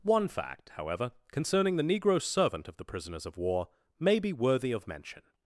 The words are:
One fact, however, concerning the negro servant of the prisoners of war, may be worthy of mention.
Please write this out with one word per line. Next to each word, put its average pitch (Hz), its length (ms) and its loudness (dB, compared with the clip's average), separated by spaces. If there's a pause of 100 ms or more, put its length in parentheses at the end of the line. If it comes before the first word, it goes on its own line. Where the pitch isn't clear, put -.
One 214 240 4
fact, 67 420 -8
however, 90 420 -4 (200)
concerning 190 440 2
the 156 80 2
negro 185 380 2
servant - 460 0
of 87 100 -14
the - 80 -12
prisoners 82 400 -8
of 87 120 -8
war, 90 320 0 (300)
may 208 200 4
be 196 140 -2
worthy 127 380 2
of 113 160 -6
mention. - 340 -12 (240)